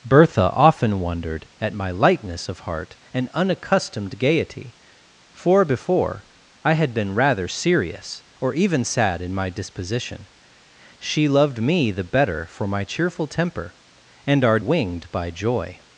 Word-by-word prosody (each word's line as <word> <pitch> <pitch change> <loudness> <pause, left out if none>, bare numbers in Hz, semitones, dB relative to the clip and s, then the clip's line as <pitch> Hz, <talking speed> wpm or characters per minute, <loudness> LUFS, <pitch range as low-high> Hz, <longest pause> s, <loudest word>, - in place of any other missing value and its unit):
Bertha 135 - +6
often 125 -8 +5
wondered 85 -3 -6
at - - -3
my 95 -3 -5
lightness 95 - +1
of - - -9
heart - - -8 0.2
and 125 -1 -2
unaccustomed 180 - -1
gaiety; - - -1 0.6
for, 190 +3 +4
before, 175 +4 -1 0.4
I 155 - +5
had 160 -6 +1
been 100 -4 -3
rather 125 -7 +2
serious, 170 - -1 0.2
or 130 -1 -1
even 165 - +2
sad, 110 -8 0
in 90 +1 -7
my 95 -1 -3
disposition. 100 +5 -7 0.7
She 150 -1 +1
loved 140 -4 +3
me 140 -2 +2
the 100 0 -5
better 130 +11 0
for 105 - -7
my 100 0 -2
cheerful 165 - -3
temper, 165 +3 -4 0.5
and 140 -1 +4
our 110 -2 +5
winged 105 - -2
by 85 -1 -5
joy. 100 +1 -3
120 Hz, 145 wpm, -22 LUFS, 95-155 Hz, 0.7 s, Bertha